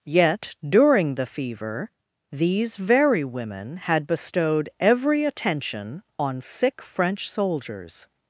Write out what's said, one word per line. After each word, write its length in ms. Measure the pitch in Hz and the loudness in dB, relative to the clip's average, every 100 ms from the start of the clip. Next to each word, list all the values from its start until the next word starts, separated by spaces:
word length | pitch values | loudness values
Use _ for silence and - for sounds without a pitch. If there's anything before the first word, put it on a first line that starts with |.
Yet, 520 | - 165 165 175 - - 147 | 2 4 4 2 -8 -10 2
during 480 | 196 294 247 156 | 6 6 6 2
the 100 | 131 | -2
fever, 640 | 127 - 127 110 107 113 208 _ _ _ _ | -6 -6 -8 -6 -8 -8 -10 _ _ _ _
these 440 | 139 170 190 226 | -2 0 0 -2
very 500 | 208 190 247 294 208 | -4 2 4 4 2
women 540 | 139 123 110 98 107 180 | -2 -6 -6 -8 -8 -10
had 280 | - 156 143 | 0 0 2
bestowed 640 | 165 - 185 160 156 151 _ | -2 -2 -2 2 0 -2 _
every 460 | 196 247 277 294 | 2 4 2 0
attention 800 | 294 - 208 151 - 110 104 156 _ - | 0 -2 -2 -2 -4 -8 -8 -12 _ -4
on 220 | 143 131 | -4 -4
sick 420 | - - 254 - | -8 0 -2 -2
French 480 | - - 180 196 - | -10 -2 0 -2 -6
soldiers. 800 | - 196 156 - 101 85 - - _ | -2 0 -2 -4 -12 -10 -14 -16 _